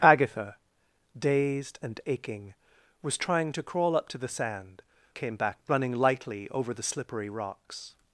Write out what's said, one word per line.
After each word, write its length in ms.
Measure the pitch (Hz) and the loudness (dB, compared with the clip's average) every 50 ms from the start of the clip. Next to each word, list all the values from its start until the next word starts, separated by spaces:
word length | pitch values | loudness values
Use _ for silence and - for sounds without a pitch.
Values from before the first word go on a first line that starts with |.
| 180 | 12
Agatha, 520 | 165 151 135 143 120 - 127 101 101 - _ _ _ _ _ _ _ _ _ _ _ _ | 10 10 10 6 0 0 -8 -8 -8 -12 _ _ _ _ _ _ _ _ _ _ _ _
dazed 600 | 120 - 143 139 139 143 139 139 139 139 - - - - | -2 0 2 2 2 2 2 0 -4 -6 -8 -14 -10 -10
and 180 | 120 110 - - | -10 -10 -8 -6
aching, 480 | 156 135 120 - 120 110 104 101 98 98 _ _ _ _ _ _ _ _ _ - | -6 -6 -4 -6 -10 -10 -10 -12 -16 -20 _ _ _ _ _ _ _ _ _ -6
was 140 | 147 131 | -6 -4
trying 340 | - - - 180 165 160 156 | -4 -2 0 2 2 0 0
to 100 | 143 165 | -4 -6
crawl 340 | - - - 180 175 175 165 | -8 -4 -2 0 0 2 2
up 140 | 156 - - | 0 0 -2
to 80 | - | -10
the 100 | 127 127 | -8 -8
sand 540 | 120 - - 127 113 107 98 95 95 92 - _ _ _ _ _ _ | -8 -4 -4 -4 -4 -4 -8 -12 -14 -20 -20 _ _ _ _ _ _
came 240 | _ - 143 120 110 | _ -8 -6 -6 -2
back 240 | 104 110 104 - _ _ | 0 -2 -2 -2 _ _
running 260 | - 147 135 135 123 123 | 0 0 0 2 0 0
lightly 540 | 120 131 131 131 127 - 127 107 101 101 - - | 4 4 4 4 2 -4 -10 -10 -8 -10 -6 -4
over 200 | 131 127 117 117 | -4 -4 -4 -6
the 100 | 107 - | -6 -6
slippery 460 | - - 147 123 - 123 110 104 104 | -6 -6 -6 -8 -6 -6 -6 -6 -6
rocks. 680 | 101 113 104 98 95 _ _ _ - - - - - _ _ _ | -6 -6 -6 -6 -8 _ _ _ -16 -16 -16 -18 -20 _ _ _